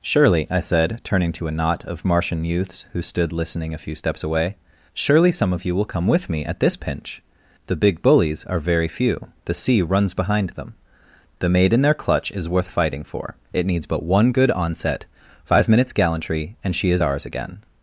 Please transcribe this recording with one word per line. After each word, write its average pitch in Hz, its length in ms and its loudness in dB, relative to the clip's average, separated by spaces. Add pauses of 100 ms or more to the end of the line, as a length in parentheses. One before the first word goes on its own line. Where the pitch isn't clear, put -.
Surely," 101 480 2
I 90 120 0
said, 82 420 0
turning 90 300 0
to - 120 -6
a 78 60 -2
knot 80 340 -2
of 82 180 -8
Martian 87 400 0
youths 85 500 -4
who 87 100 -4
stood 85 280 -2
listening 82 400 -4
a 78 120 -8
few 80 100 -8
steps - 300 -4
away, 80 320 -2 (400)
"surely 165 360 4
some 95 220 0
of 85 100 -4
you 90 120 -2
will 101 100 0
come 87 220 -2
with 151 200 0
me 78 160 -4
at - 160 -6
this 156 160 2
pinch? - 460 -10 (460)
The 92 80 -2
big 87 260 2
bullies 101 440 4
are 87 140 -2
very 82 280 0
few; 113 400 -2 (180)
the - 80 -2
sea 117 300 2
runs 95 320 0
behind 104 380 -2
them; 110 200 -12 (640)
the 87 120 0
maid 90 220 4
in 123 120 4
their 147 100 4
clutch - 380 0
is 85 180 -4
worth 90 180 0
fighting 78 360 -2
for; - 320 -10 (180)
it 90 140 0
needs 87 180 -2
but 78 160 -2
one 98 300 4
good 131 180 2
onset, 85 560 -2 (380)
five 104 260 4
minutes' 120 240 2
gallantry, 82 680 -2
and 92 120 -2
she - 140 0
is 87 140 2
ours 71 260 0
again. 64 320 -8 (240)